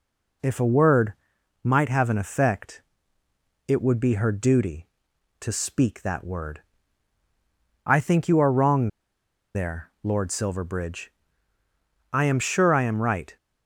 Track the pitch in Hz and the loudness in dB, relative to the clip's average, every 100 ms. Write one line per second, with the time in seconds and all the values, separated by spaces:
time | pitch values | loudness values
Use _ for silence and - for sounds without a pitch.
0 | _ _ _ _ 135 123 120 123 156 131 | _ _ _ _ -6 0 2 4 6 4
1 | 107 - _ _ _ _ 120 131 143 135 | 2 -4 _ _ _ _ 0 2 2 0
2 | 120 107 92 - 135 101 - - _ _ | 0 0 -2 0 0 0 -10 -20 _ _
3 | _ _ _ _ _ _ - 139 127 117 | _ _ _ _ _ _ -4 -2 0 0
4 | 123 104 113 104 123 131 98 78 - _ | 0 0 -2 0 2 2 0 -8 -18 _
5 | _ _ _ _ - - - - 120 - | _ _ _ _ -8 -6 -6 -2 -2 -2
6 | 101 87 87 90 78 76 _ _ _ _ | -8 -6 -8 -8 -8 -12 _ _ _ _
7 | _ _ _ _ _ _ _ _ - 143 | _ _ _ _ _ _ _ _ 0 0
8 | - 170 - 160 143 131 139 143 113 _ | 2 0 2 2 4 4 2 2 -2 _
9 | _ _ _ _ _ 101 87 82 - _ | _ _ _ _ _ -6 -6 -8 -14 _
10 | 104 104 92 - 104 92 87 92 85 85 | -4 -2 -4 -4 -4 -4 -6 -6 -6 -10
11 | - _ _ _ _ _ _ _ _ _ | -18 _ _ _ _ _ _ _ _ _
12 | _ 131 143 135 - - 180 143 123 110 | _ -2 0 0 -2 2 2 2 0 -2
13 | 117 95 - - _ _ | -2 -4 -8 -20 _ _